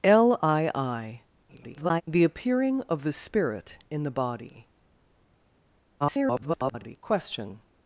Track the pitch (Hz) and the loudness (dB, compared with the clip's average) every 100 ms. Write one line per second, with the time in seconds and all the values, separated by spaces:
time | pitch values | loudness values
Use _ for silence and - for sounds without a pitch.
0 | 185 214 240 240 156 156 156 - 131 117 | 8 8 6 4 2 2 0 -2 -2 -4
1 | 110 120 _ _ _ - 120 143 165 165 | -8 -14 _ _ _ -20 -18 -6 -2 -2
2 | 165 170 165 - 247 254 269 262 - 156 | 0 4 4 2 0 2 2 0 -2 -2
3 | 151 147 - 220 147 107 - - _ 151 | -2 -6 -2 0 0 -2 -10 -20 _ -4
4 | 147 127 123 117 117 127 - _ _ _ | -4 -2 -4 -4 -14 -20 -20 _ _ _
5 | _ _ _ _ _ _ _ _ _ _ | _ _ _ _ _ _ _ _ _ _
6 | 143 277 269 120 131 160 131 120 113 - | -2 0 0 -2 -4 -4 -4 -6 -14 -18
7 | - 202 - - 101 104 _ _ | -4 -4 -4 -10 -12 -14 _ _